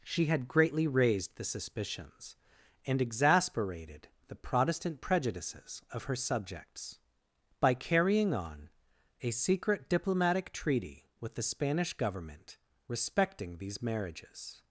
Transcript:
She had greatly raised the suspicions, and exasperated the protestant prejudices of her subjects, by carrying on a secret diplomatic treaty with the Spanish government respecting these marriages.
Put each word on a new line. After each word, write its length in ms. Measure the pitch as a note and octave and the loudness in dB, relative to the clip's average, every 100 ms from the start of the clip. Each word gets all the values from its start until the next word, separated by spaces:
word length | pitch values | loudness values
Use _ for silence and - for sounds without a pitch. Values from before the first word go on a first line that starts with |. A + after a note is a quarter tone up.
She 220 | - - | -4 0
had 220 | D#3 D#3 B2+ | 2 0 2
greatly 400 | D#3+ D#3 D3 D#3+ | 4 4 4 2
raised 480 | C3 B2 G2+ F#2 | 6 6 4 -2
the 80 | - | -8
suspicions, 920 | - G#2 - - G#2 - E2 _ - - _ _ _ _ | -6 -6 -6 -6 -6 -6 -12 _ -20 -20 _ _ _ _
and 160 | - C3 | -2 0
exasperated 1040 | B2 A2+ C#3+ F3+ - - G2 E2+ D#2+ D2+ - _ _ | 0 4 6 6 4 -2 -2 -4 -10 -14 -18 _ _
the 80 | |
protestant 680 | - - B2 C#3 E3 F3 D3 | -14 0 2 2 0 -6 -6
prejudices 800 | - F3+ B2+ F2 - - - - _ | 0 0 0 -4 -10 -12 -16 -16 _
of 140 | - | -8
her 100 | - | -4
subjects, 840 | B2+ - C#3 F#2 F2+ - - - - _ _ _ _ _ _ | -4 -2 -4 -4 -10 -12 -14 -14 -16 _ _ _ _ _ _
by 140 | C3+ | 4
carrying 600 | B2+ - E3 F3+ G#3+ G#3 | 4 2 4 4 4 2
on 360 | A#2 E2 D2+ D2+ _ _ _ _ _ | 0 -2 -10 -18 _ _ _ _ _
a 100 | B2 | -4
secret 560 | A2 - F#3 - G#3 - | -2 0 0 2 -2 0
diplomatic 640 | F3 F#3+ F#3 F3 F#3 F#3 | 0 2 2 2 2 -2
treaty 540 | - D#3+ C3 E2+ C#2 _ _ | -4 2 2 0 -12 _ _
with 160 | A2+ | -8
the 80 | - | -4
Spanish 500 | - - C#3+ D#3 F3 | -6 -2 0 0 -2
government 640 | - A2 F#2 D#2+ D2 - - _ _ - | -2 -2 -2 -8 -12 -20 -20 _ _ -8
respecting 720 | A#2+ - - F#3+ - F2+ E2+ | -6 -2 0 0 -2 -10 -8
these 240 | G2 G2+ | -8 -6
marriages. 760 | A#2+ A2 F#2 D#2 - - - - _ | -4 -2 -4 -8 -16 -16 -16 -18 _